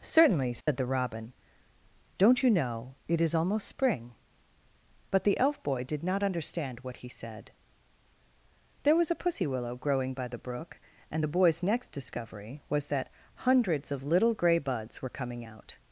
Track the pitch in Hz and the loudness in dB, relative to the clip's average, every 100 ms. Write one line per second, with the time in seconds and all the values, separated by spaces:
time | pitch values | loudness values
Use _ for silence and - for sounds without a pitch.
0 | - - 320 160 127 120 - 127 127 131 | 4 6 6 4 0 0 -2 0 0 0
1 | 123 110 113 - _ _ _ _ _ _ | -2 -4 -10 -16 _ _ _ _ _ _
2 | _ - 202 254 254 196 127 113 123 - | _ 2 4 6 4 4 0 -4 -8 -14
3 | - 165 165 160 175 208 - - 262 135 | -2 2 2 2 0 0 -2 0 0 0
4 | 120 - _ _ _ _ _ _ _ _ | -6 -18 _ _ _ _ _ _ _ _
5 | _ 190 208 - 277 285 - 127 131 151 | _ 2 2 2 0 0 -4 -2 -2 -4
6 | 170 196 196 175 - - 139 120 127 123 | -2 -2 -2 0 0 -2 -4 -8 -10 -10
7 | 123 - 117 107 - _ _ _ _ _ | -8 -8 -8 -10 -14 _ _ _ _ _
8 | _ _ _ _ _ _ _ _ 285 330 | _ _ _ _ _ _ _ _ 2 4
9 | 339 339 349 - 147 131 120 127 147 135 | 2 0 -2 -2 -2 -2 -4 -4 0 0
10 | 131 127 123 117 127 123 170 - - - | 0 -4 -6 -6 -6 -8 -8 -16 -20 -20
11 | _ 165 151 170 180 160 180 240 - - | _ -4 0 4 4 4 0 -2 -2 -4
12 | - - 113 107 107 143 _ 147 - 139 | -2 -4 -8 -10 -10 -12 _ -2 0 -2
13 | - - - - 247 262 220 147 - - | -4 -14 -20 -4 2 2 2 -2 -2 -6
14 | 139 175 226 214 175 170 139 120 110 - | 0 2 2 2 2 2 0 -4 -4 -8
15 | 131 - 123 120 113 110 - - _ | -8 -6 -6 -6 -10 -14 -18 -20 _